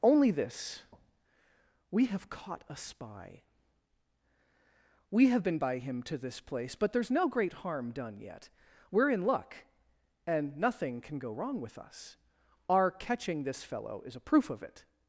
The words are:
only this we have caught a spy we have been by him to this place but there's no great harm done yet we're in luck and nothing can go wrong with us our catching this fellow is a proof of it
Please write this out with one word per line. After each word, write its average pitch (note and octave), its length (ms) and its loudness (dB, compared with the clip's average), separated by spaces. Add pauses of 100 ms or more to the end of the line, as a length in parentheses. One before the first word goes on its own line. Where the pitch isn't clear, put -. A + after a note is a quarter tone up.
only C4+ 280 8
this - 500 -4 (1080)
we A3+ 140 4
have G3 240 -6
caught - 380 -12
a - 80 -12
spy G2 680 -14 (1700)
we A#3+ 160 8
have A#3+ 160 4
been E3 160 0
by B2+ 200 0
him B2 260 -6
to D#3 140 -6
this B2 220 -8
place B2+ 360 -8
but G3+ 160 0
there's A#3+ 180 0
no D#4+ 180 2
great A3+ 260 -2
harm C3+ 380 -6
done A2+ 280 -8
yet G2+ 300 -16 (420)
we're B3+ 180 4
in G3 160 2
luck - 300 -2 (720)
and D3 320 0
nothing D#3 440 -2
can D3+ 160 -8
go B2 140 -6
wrong G3 300 -4
with - 160 -10
us - 400 -18 (500)
our F#3 240 4
catching E3+ 520 -4
this C3 200 -4
fellow G#2+ 420 -8
is B2+ 100 -12
a B2 40 -12
proof - 300 4
of A2 120 -8
it - 240 -18 (240)